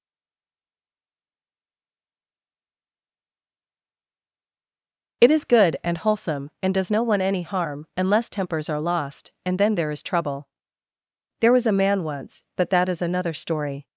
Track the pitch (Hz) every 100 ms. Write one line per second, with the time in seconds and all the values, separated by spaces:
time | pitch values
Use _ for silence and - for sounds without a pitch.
0 | _ _ _ _ _ _ _ _ _ _
1 | _ _ _ _ _ _ _ _ _ _
2 | _ _ _ _ _ _ _ _ _ _
3 | _ _ _ _ _ _ _ _ _ _
4 | _ _ _ _ _ _ _ _ _ _
5 | _ _ 247 302 - 233 180 156 175 170
6 | 220 214 - 143 139 _ 190 190 185 214
7 | 240 202 190 196 165 190 160 143 160 -
8 | 185 208 233 - 185 160 151 151 165 175
9 | 139 - - _ 185 180 208 202 156 147
10 | - 175 156 139 - _ _ _ _ _
11 | _ _ _ _ 226 254 226 196 196 196
12 | 156 143 - - _ - 175 180 180 175
13 | 170 180 170 160 - 156 147 139 -